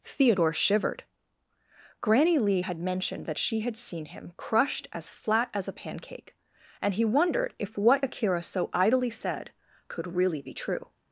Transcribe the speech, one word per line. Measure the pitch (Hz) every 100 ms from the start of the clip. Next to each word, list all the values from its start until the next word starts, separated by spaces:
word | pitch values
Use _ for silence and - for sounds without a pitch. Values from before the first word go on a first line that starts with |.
Theodore | - - 262 185 160
shivered. | 160 - 202 151 - - _ _ _ _ _ _ _ - _
Granny | - 226 320 330
Lee | 208 190
had | 180 165
mentioned | 180 185 - 165 156
that | 151
she | - 220
had | 220 220
seen | - 165 156
him | 170 175 -
crushed | - 220 277 - -
as | 170 -
flat | - - 220 247
as | 208 190
a |
pancake, | - 160 151 - - - _ _ _ - -
and | 202
he | 190
wondered | 226 247 349 180 - -
if | 202 -
what | 214 277
Akira | 262 - 202 175
so | 175 190 175
idly | 170 196 254 247
said | - 190 156 - _ _ _ _
could | - 170
really | 180 185 156
be | 135
true. | - - 185 - _ _